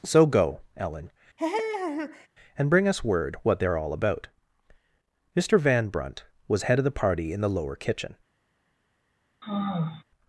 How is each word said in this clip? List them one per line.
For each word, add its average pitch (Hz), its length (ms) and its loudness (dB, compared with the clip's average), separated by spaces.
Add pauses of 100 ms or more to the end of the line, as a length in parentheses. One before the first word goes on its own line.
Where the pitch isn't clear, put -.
So 160 220 6
go, 92 360 2 (140)
Ellen, 78 360 -8 (1500)
and 143 120 0
bring 190 180 4
us - 160 -2
word 82 400 -2
what 104 160 2
they 92 80 0
are 85 100 0
all 76 160 -4
about." 101 320 -2 (1080)
Mister 180 240 4
Van 123 300 2
Brunt 67 340 -6 (240)
was 101 160 2
head 127 160 4
of 131 40 0
the 139 60 2
party 85 420 0
in 101 100 -4
the 104 80 2
lower 76 260 -2
kitchen. - 400 -6 (2250)